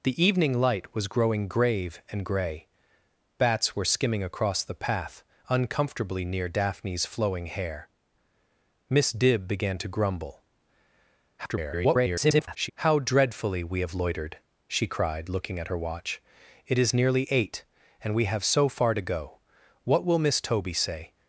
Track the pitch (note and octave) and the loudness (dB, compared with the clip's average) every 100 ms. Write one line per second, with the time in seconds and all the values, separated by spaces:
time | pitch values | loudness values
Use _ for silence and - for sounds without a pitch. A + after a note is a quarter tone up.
0 | - E3 F#3 F#3 D3+ B2 B2+ G#2 - A2+ | -2 2 2 4 2 2 2 0 -4 -6
1 | G2 A#2+ A2+ G#2+ G2 A2+ A#2+ G#2+ F2+ - | -2 2 2 2 0 2 2 2 -4 -8
2 | - G#2 F#2+ G2 F2 D#2+ _ _ _ _ | -8 -6 -2 0 -2 -6 _ _ _ _
3 | _ _ _ _ B2 A2+ - - F#2+ - | _ _ _ _ 2 2 -2 -2 -2 0
4 | A#2+ G#2+ F#2 - G#2+ F#2+ - G#2+ - G#2 | 0 0 -4 0 0 0 -6 -6 -2 -2
5 | D#2 - _ _ - B2+ B2 - D3 - | -4 -12 _ _ -2 0 0 0 -2 -2
6 | G2 F#2+ F2+ F#2 F2+ G2+ G2+ - G2 F2+ | -4 -2 -2 -2 -2 0 0 -2 -6 -4
7 | - - G#2+ F2+ E2+ - F2 D2+ - _ | -4 -2 0 0 -6 -6 -6 -8 -14 _
8 | _ _ _ _ _ _ _ _ _ C#3 | _ _ _ _ _ _ _ _ _ 2
9 | C#3 G#2+ B2+ A2+ F#2 G2 G2 F#2 G2 G2 | 2 4 4 4 0 -2 0 -2 -4 0
10 | G2+ F2+ D2+ - _ _ _ _ _ _ | 0 0 -6 -12 _ _ _ _ _ _
11 | _ _ _ _ - F#2+ D2+ E2 F#2 D#3+ | _ _ _ _ -6 -4 -2 0 2 4
12 | B2 F2 D3+ D3+ - - - - D#3+ D3+ | 2 2 4 4 0 -8 -8 -2 2 2
13 | B2+ C3 C3 - G#2+ F#2 E2+ F#2 F2+ F#2 | 4 2 2 0 -2 -2 -2 -2 -2 0
14 | F2 E2 D#2 - _ _ _ - A2 - | -2 -2 -6 -10 _ _ _ -4 -2 0
15 | E2+ D#2+ F2 F#2 - F#2 E2 F2 E2 E2 | -2 -2 -4 -6 -4 -8 -4 -4 -4 -6
16 | - - _ _ - - - B2+ A#2 B2 | -8 -10 _ _ -20 -20 -2 2 2 2
17 | C3 C3 C3+ C3+ G#2 - _ _ _ _ | 2 2 2 0 0 -6 _ _ _ _
18 | G#2+ G#2+ G2+ G#2+ - - C#3 - A#2+ G#2+ | -2 0 0 0 0 2 2 2 0 0
19 | F#2 E2+ C#2+ - _ _ _ _ - D#3 | -2 -6 -6 -16 _ _ _ _ 0 2
20 | F3 E3+ D3+ - - A2 F2+ E2+ - D#2+ | 2 2 2 0 0 -2 -2 -4 -4 -6
21 | D#2 _ | -12 _